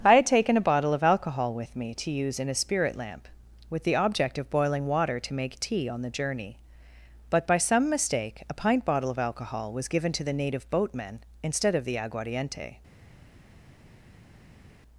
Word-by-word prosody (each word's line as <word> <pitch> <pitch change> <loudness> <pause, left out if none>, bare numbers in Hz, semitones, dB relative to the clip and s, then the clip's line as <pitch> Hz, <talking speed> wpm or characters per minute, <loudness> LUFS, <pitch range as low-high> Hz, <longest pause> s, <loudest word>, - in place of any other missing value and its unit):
I 205 - +11
had 270 +1 +8
taken 240 -2 +5
a - - +4
bottle 150 -5 +3
of 150 - -5
alcohol 160 -9 +3
with 115 0 -9
me 120 -2 -6
to 140 - -6
use 140 -3 -3
in 130 +1 -3
a 135 - -3
spirit 190 +7 +1
lamp, 110 - -11 0.4
with 160 -1 -5
the 170 -2 +2
object 210 -11 +1
of 135 - -8
boiling 145 -1 +1
water 145 -4 +1
to 120 - -7
make 130 -1 -5
tea 195 - -2
on 120 0 -6
the 125 - -5
journey, 125 -5 -5 0.7
but 165 0 +3
by 175 +1 +4
some 230 - +4
mistake 120 - 0
a - - -7
pint 235 +4 +2
bottle 130 - 0
of 130 - -6
alcohol 115 -3 -5
was 130 +3 -5
given 170 0 0
to 155 - -2
the 145 -1 -2
native 140 -2 -3
boatmen 125 - -2 0.2
instead 165 +5 +2
of 145 -6 -1
the 125 -1 -3
aguardiente. 115 +4 -6
140 Hz, 185 wpm, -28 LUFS, 125-170 Hz, 0.7 s, I